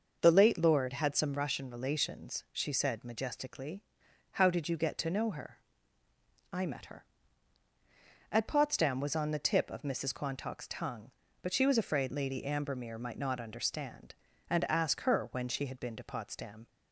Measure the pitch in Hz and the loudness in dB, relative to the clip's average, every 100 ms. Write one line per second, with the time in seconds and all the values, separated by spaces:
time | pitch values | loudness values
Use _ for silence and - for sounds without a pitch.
0 | _ _ 170 170 214 - 165 151 127 131 | _ _ 8 10 8 8 6 6 2 0
1 | 151 - 147 143 143 - 135 120 131 151 | 0 2 -2 -2 -2 -4 -6 -4 -2 0
2 | - - 85 - - - - 135 139 113 | -2 -4 -10 -10 -10 -6 -4 0 -2 -2
3 | 123 117 131 - 127 - 139 196 _ _ | -8 -6 -6 -6 -10 -8 -8 -8 _ _
4 | _ _ _ - 185 170 156 165 156 - | _ _ _ 4 4 4 0 0 0 0
5 | 165 190 226 151 - - _ _ _ _ | -2 0 0 -4 -10 -16 _ _ _ _
6 | _ _ _ _ _ 180 180 - - - | _ _ _ _ _ -4 -2 -4 -10 -16
7 | _ _ _ _ _ _ _ _ _ - | _ _ _ _ _ _ _ _ _ -20
8 | - - _ 220 214 294 294 - 143 131 | -20 -20 _ 0 2 2 2 2 2 2
9 | 143 156 151 151 - 185 - - 143 127 | 0 0 0 0 2 2 2 -4 -4 -4
10 | 139 - 139 131 131 120 - - 156 117 | -4 -4 -6 -4 -8 -8 -10 -6 -6 -6
11 | 113 _ _ _ 180 - 269 240 - 147 | -14 _ _ _ -6 2 4 4 2 0
12 | 131 147 135 135 139 147 143 127 120 113 | 0 -2 -2 -2 -2 -2 -2 -4 -4 -6
13 | 120 - 135 123 113 110 - - 135 - | -6 -4 -2 -2 -6 -4 -4 -4 -8 -10
14 | - - _ _ _ 175 - 160 156 - | -18 -20 _ _ _ 0 2 0 0 0
15 | - 180 107 127 123 - 135 131 120 113 | 2 2 0 -4 -4 -2 -4 -4 -6 -8
16 | - 120 104 - 113 107 117 _ _ | -8 -8 -8 -10 -10 -12 -20 _ _